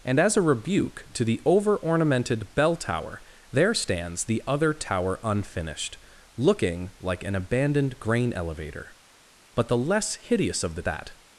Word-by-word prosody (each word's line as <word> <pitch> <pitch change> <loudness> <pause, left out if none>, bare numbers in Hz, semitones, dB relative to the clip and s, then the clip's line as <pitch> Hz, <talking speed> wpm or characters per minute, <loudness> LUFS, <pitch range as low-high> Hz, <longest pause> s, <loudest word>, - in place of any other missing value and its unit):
And 130 +1 +2
as 210 +1 +6
a 215 - +6
rebuke 155 - 0
to 120 - 0
the 115 0 0
over 205 +3 +5
ornamented 130 - +1
bell 155 +3 +4
tower 165 - -6 0.3
there - - +5
stands 85 +1 -1
the 110 0 -2
other 150 +3 +2
tower 95 -10 -2
unfinished, 100 -7 -4 0.4
looking 90 +1 +1
like 90 -1 -4
an 100 - -3
abandoned 135 +7 0
grain 120 +2 +1
elevator, 85 -6 -8 0.6
but - - +1
the 120 - +2
less 205 - +1
hideous 240 - 0
of 85 -3 -4
the 85 - -8
that. - - -5
120 Hz, 155 wpm, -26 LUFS, 95-155 Hz, 0.6 s, as